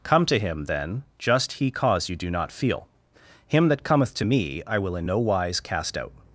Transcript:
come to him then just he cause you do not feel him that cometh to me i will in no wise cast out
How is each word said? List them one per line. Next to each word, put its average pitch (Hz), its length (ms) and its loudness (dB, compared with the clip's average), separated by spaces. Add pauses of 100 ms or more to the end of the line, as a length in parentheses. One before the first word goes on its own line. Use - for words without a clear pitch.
come 165 240 4
to 131 120 2
him 80 260 -4
then 78 380 -4 (160)
just 123 340 0
he 135 180 -2
cause 104 380 0
you 90 60 -4
do 87 160 -6
not 85 200 -4
feel - 360 -2 (600)
him 160 200 4
that 147 160 2
cometh 143 320 2
to - 100 -2
me 90 420 0
i 107 140 -2
will 95 160 -2
in 85 140 -4
no 92 120 0
wise 90 440 0
cast - 340 -6
out 60 160 -6 (220)